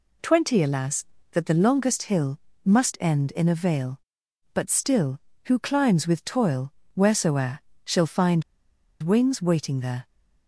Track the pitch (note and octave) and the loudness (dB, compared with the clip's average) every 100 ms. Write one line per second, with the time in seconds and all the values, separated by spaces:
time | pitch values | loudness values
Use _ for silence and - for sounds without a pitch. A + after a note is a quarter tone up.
0 | _ _ - E4 D#4 A3+ C#3+ C#3 C3 - | _ _ 2 2 4 0 2 -2 -4 -6
1 | - - _ E3+ E3 E3 G#3+ C#4 B3+ - | -10 -20 _ -4 0 2 4 2 -2 -4
2 | - F#3+ C#3 C#3+ - _ F#3+ A3 B3+ - | -2 -2 -2 -6 -16 _ 2 2 2 -2
3 | E3+ D3 C#3 - E3+ E3 F3+ D3 B2+ C3+ | -2 0 -2 0 0 2 0 -2 -4 -10
4 | _ _ _ _ _ - - - - C4 | _ _ _ _ _ -6 -2 -2 0 0
5 | C#3 C3+ - - - B3+ - C#4+ C4+ E3+ | 0 -4 -14 -20 -2 -2 0 0 4 2
6 | E3 E3 - C4 G3+ C3 C3+ - - - | 2 -2 -2 -2 0 0 -6 -12 -12 0
7 | G3+ A3 F3 C#3+ C3 C#3 - - - F#3+ | 2 2 0 0 -2 -6 -16 -20 -2 0
8 | D#3+ - F3+ E3+ - _ _ _ _ _ | 0 2 2 2 -2 _ _ _ _ _
9 | D#3+ A3 B3+ C4 F3 E3 - C3+ B2 B2 | 0 2 2 0 0 -2 -2 -4 -4 -6
10 | - _ _ _ | -10 _ _ _